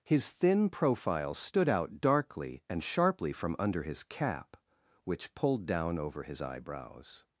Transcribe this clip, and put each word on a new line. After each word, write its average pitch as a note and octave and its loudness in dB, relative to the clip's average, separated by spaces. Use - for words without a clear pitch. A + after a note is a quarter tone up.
His C#3+ 2
thin G3 4
profile E2 0
stood F3 0
out F2+ 0
darkly G#2 0
and F2 -2
sharply F3 2
from E2 -2
under F#2 0
his D2 -6
cap, - -4
which - -6
pulled C3+ 0
down E2+ 0
over D2 -6
his C#2+ -8
eyebrows. C2 -10